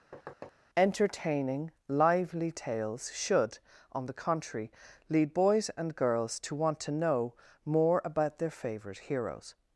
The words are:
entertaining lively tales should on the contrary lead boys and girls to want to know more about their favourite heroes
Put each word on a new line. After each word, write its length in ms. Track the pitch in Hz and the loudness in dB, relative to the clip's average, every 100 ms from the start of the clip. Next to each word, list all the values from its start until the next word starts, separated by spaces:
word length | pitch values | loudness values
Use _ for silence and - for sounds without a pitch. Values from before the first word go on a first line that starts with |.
| _ - - - - _ _ - | _ -18 -18 -18 -20 _ _ 2
entertaining 920 | 196 190 208 - 165 147 131 135 160 _ - | 2 4 0 0 -2 -2 -2 -4 -8 _ -4
lively 640 | 139 160 180 175 165 165 | 4 6 4 0 -4 -6
tales 640 | 160 - 113 107 120 - | -6 -6 -4 -4 -6 -10
should 460 | - - 185 110 - _ - _ | -8 2 2 2 -4 _ -20 _
on 140 | - 127 | -8 -8
the 80 | |
contrary 580 | - - 165 - 117 110 - - - _ | -6 -2 -2 -2 -8 -8 -14 -20 -20 _
lead 240 | 156 156 | 2 2
boys 340 | 180 190 214 208 - | 4 4 4 0 -6
and 180 | 165 | -6
girls 460 | 151 127 117 113 - | 0 2 2 0 -6
to 140 | - | -8
want 260 | 147 160 151 | -2 0 -2
to 120 | - | -4
know 420 | 147 165 131 120 _ - _ 151 | 0 2 0 -2 _ -20 _ 0
more 340 | 156 160 175 165 | 4 4 2 0
about 320 | 156 151 - | 0 -2 -2
their 120 | 165 | -6
favourite 500 | - 123 110 104 95 | -4 -6 -6 -10 -14
heroes 540 | - 135 104 60 - - _ | -4 -2 -2 -6 -14 -20 _